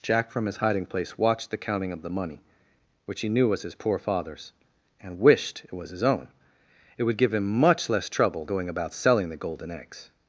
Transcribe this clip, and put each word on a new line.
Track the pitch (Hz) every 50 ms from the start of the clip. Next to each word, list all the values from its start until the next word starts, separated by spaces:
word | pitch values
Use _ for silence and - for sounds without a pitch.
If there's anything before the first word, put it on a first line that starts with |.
Jack | - - 113 113 113 -
from | - 123 110
his | 101 98
hiding | - 113 110 104 98 90
place | - - 92 87 - - -
watched | 107 113 113 - - -
the | -
counting | - - - 104 98 95 92
of | 87 82
the | 80 85
money, | 87 95 92 82 71 67 _ _ _ _ _ _ _ _ _ _ _ _ _
which | - 98 -
he | - 107
knew | 110 123 127 113
was | 101 87
his | - 87 -
poor | _ - 110 101 90
father's, | - 107 98 90 80 80 76 - - - _ _ _ _ _ _ _ _ _ _
and | - 92 90 87
wished | 107 143 135 - - - - - -
it | - -
was | 90 - -
his | 90 90
own; | 107 135 127 82 65 - _ _ _ _ _ _ _ _ _ _ _ _ _
it | - 120
would | 113 113
give | 107 127 110 107
him | 107 101
much | 101 104 113 143 175 165 - -
less | - 113 98 - -
trouble | - - 120 98 80 82 78
going | - 101 95 90 90
about | 82 87 82 80 -
selling | - - 127 123 110 92 80
the | 80
golden | 76 - 85 80 - 80 82
eggs. | 85 73 62 _ - - - _ _ _ _